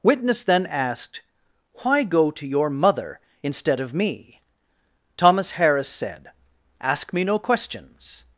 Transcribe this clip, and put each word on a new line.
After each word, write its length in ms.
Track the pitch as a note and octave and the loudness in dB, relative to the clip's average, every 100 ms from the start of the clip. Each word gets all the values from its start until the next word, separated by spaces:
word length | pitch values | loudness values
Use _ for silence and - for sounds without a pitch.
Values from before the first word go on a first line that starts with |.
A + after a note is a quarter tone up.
Witness 400 | G3 C4+ B3 A3+ | 4 2 0 0
then 220 | - F3+ | 2 0
asked, 560 | F3+ D3 B2+ A#2 - - _ _ _ _ _ - | 0 -4 -4 -4 -8 -12 _ _ _ _ _ -8
'Why 200 | B3 C#4+ | 0 0
go 280 | A3 E3 D#3 | 2 2 2
to 160 | D3+ C#3+ | 0 -4
your 220 | C#3+ D3+ | -2 0
mother, 500 | C#3 F#3 B2+ E2+ - _ _ | 2 2 2 -8 -16 _ _
instead 380 | C#3+ - D#3+ C3 | -4 -2 0 -2
of 120 | C3 | -2
me?' 480 | D3 G#3 G2+ - _ _ _ _ _ _ _ _ - | -2 -4 -4 -16 _ _ _ _ _ _ _ _ 6
Thomas 360 | F3 F#3+ F#3 | 6 6 -2
Harris 360 | - D#3+ C#3+ C3 | 2 2 2 0
said, 420 | - G#2+ D2+ C#2 _ _ _ _ _ | -2 -4 -10 -20 _ _ _ _ _
'Ask 320 | C3 C#3 - | -4 -4 -4
me 120 | F3 | -4
no 140 | F#3 G#3 | -2 -2
questions. 840 | - A#3 - G#2 C#2 _ - - _ | 0 -2 -2 -8 -16 _ -14 -14 _